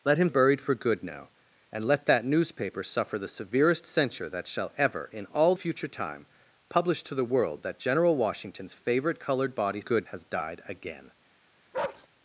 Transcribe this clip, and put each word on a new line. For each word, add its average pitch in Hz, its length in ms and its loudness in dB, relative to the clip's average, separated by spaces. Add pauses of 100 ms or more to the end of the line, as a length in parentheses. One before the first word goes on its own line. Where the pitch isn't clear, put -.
Let 147 140 4
him 175 120 4
buried 135 340 4
for 139 140 0
good 113 300 0
now; 73 240 -10 (440)
and 107 120 -6
let 143 240 0
that 120 180 4
newspaper 131 560 -2
suffer 107 380 -4
the 98 80 -6
severest 135 580 0
censure 120 420 -2
that 87 200 -8
shall 95 300 -4
ever, 87 360 -2
in 104 140 -10
all 165 260 4
future 165 340 -6
time, 76 400 -8 (420)
publish 175 320 2
to - 140 -8
the 131 80 2
world 113 400 0
that 92 160 -6
General 160 360 4
Washington's 98 580 -2
favorite 131 440 0
colored 131 380 -2
body 101 260 0
good 107 300 0
has 90 200 -12
died 82 420 -6
again. 78 460 -12 (1120)